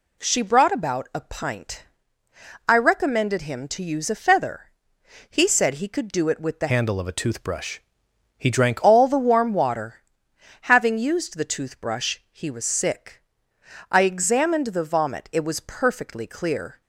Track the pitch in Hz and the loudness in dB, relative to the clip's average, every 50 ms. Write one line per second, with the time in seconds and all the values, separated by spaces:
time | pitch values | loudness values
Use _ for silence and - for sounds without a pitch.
0 | _ _ _ _ - - - 254 226 190 233 247 285 330 392 240 165 143 123 131 | _ _ _ _ -4 -2 -2 -2 0 4 4 6 6 4 2 -2 -2 -4 -4 -4
1 | - _ - 160 - _ - - - 147 113 95 - - - - - _ _ _ | -6 _ -10 -10 -10 _ -12 -8 -6 -6 -6 -8 -10 -14 -16 -16 -16 _ _ _
2 | _ _ _ _ _ _ _ - - - - - _ - 233 233 233 311 392 - | _ _ _ _ _ _ _ -20 -20 -20 -20 -6 _ 4 4 6 6 4 2 4
3 | - 294 240 220 214 208 202 185 151 156 139 123 131 147 - - 185 170 151 156 | 0 0 2 0 0 0 -2 -4 -4 -6 -8 -8 -8 -8 -8 -8 -6 -6 -4 -4
4 | 156 - 214 - - - 370 359 190 113 - - - _ _ _ _ _ _ _ | -4 -4 -6 0 4 4 4 4 4 -4 -8 -12 -18 _ _ _ _ _ _ _
5 | _ _ - - - _ - - 339 403 - - 196 143 139 143 190 202 - 294 | _ _ -20 -20 -20 _ 0 2 2 4 4 2 2 2 0 -2 -8 -6 -4 -6
6 | 240 202 - 185 160 156 156 - 156 160 156 _ 165 147 127 123 117 110 101 95 | -6 -2 -2 0 0 0 0 -2 -2 -6 -4 _ -2 0 0 0 2 0 -2 -2
7 | 90 90 87 - - 120 110 - _ - 87 71 - - - - _ _ _ _ | -4 -4 -6 -4 -4 -4 -4 -4 _ -6 -6 -6 -8 -12 -12 -14 _ _ _ _
8 | _ _ _ _ _ _ _ _ - 131 113 - 123 123 117 - - 202 220 233 | _ _ _ _ _ _ _ _ -2 0 2 2 2 2 0 2 4 6 8 8
9 | 262 262 277 277 247 247 233 226 233 233 208 180 143 127 120 113 107 117 - _ | 6 4 2 0 2 4 2 2 2 0 0 -2 -2 -2 -2 -6 -8 -10 -14 _
10 | _ _ _ _ _ _ _ _ _ - - _ - - 247 247 220 226 226 220 | _ _ _ _ _ _ _ _ _ -20 -20 _ 2 4 4 4 6 2 0 0
11 | 226 285 330 349 - - - 165 147 - - - 139 127 - _ - 113 110 123 | -2 -2 -2 -2 -4 -6 -8 -8 -6 -6 -6 -8 -8 -10 -10 _ -6 -6 -6 -4
12 | - - - - _ _ _ - - 156 123 117 - - - - - 170 - - | -6 -6 -8 -8 _ _ _ -10 -8 -8 -8 -6 -6 -4 -4 -2 -2 -2 -4 -4
13 | _ - - _ _ _ _ _ _ _ _ _ _ - - - - _ - 185 | _ -20 -20 _ _ _ _ _ _ _ _ _ _ -20 -20 -20 -8 _ 4 4
14 | 190 190 185 185 185 - 240 254 302 339 339 311 285 233 180 180 160 151 170 160 | 4 4 0 -2 -2 0 2 2 2 0 0 -2 -2 -2 -4 -4 -4 0 0 0
15 | 156 143 113 76 _ - - 160 156 160 156 - _ - - - - 247 - - | 0 0 -4 -10 _ -4 -4 -4 -2 -2 -8 -8 _ -14 -6 -2 -2 -2 -2 -2
16 | - - - 113 113 - - - 180 170 143 104 90 - - _ _ | -12 -12 -10 -10 -10 -10 -10 -6 -4 -2 -2 -4 -6 -10 -14 _ _